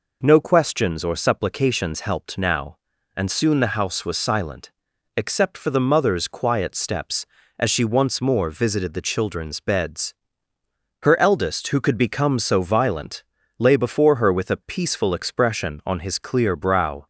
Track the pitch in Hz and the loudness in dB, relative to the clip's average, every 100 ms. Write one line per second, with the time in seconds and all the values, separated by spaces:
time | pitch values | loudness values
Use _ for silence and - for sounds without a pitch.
0 | _ _ 131 156 - 170 151 - 101 80 | _ _ 6 6 6 2 2 -2 -2 0
1 | 85 82 - - 98 - 131 117 87 78 | -2 0 0 0 -2 0 0 0 -4 -4
2 | - 82 - - 92 76 71 - _ _ | -4 -4 -4 -4 -2 -2 -4 -16 _ _
3 | _ - 98 - 156 151 117 107 95 - | _ -6 -4 0 2 2 0 0 -4 -4
4 | 90 85 - 107 80 64 - _ _ _ | -6 -4 -2 -2 -4 -10 -20 _ _ _
5 | _ - 113 - 190 - 160 131 127 151 | _ -8 -6 -2 -2 -2 -2 0 2 2
6 | 127 87 - - 120 117 87 - - 90 | 2 0 -4 -4 -2 -2 -2 -6 -6 -6
7 | - - - _ _ - 113 - 113 120 | -6 -10 -10 _ _ -4 -2 0 0 2
8 | 139 - 127 120 82 78 117 101 90 82 | 0 -2 0 0 -2 -2 -2 -2 -4 -6
9 | - - 107 87 78 73 - 98 78 78 | -6 -4 -4 -4 -8 -6 -2 -2 -2 -6
10 | - _ _ _ _ _ _ _ _ _ | -10 _ _ _ _ _ _ _ _ _
11 | 147 - 190 180 82 - - 139 - 113 | 2 4 4 2 -2 -4 -4 0 0 0
12 | 123 - 143 127 - 101 90 107 127 80 | -2 0 0 0 0 0 2 0 0 -4
13 | - - _ _ _ _ 120 139 120 - | -8 -16 _ _ _ _ 4 4 2 4
14 | 151 135 107 90 92 101 - - 175 - | 4 6 4 2 0 -4 -4 -6 -6 -2
15 | 101 87 - - 120 104 87 76 - 90 | -2 -2 -4 0 0 0 -6 -6 -4 -4
16 | 92 - - 127 110 82 92 95 80 71 | -4 -8 -2 0 2 0 2 2 0 -4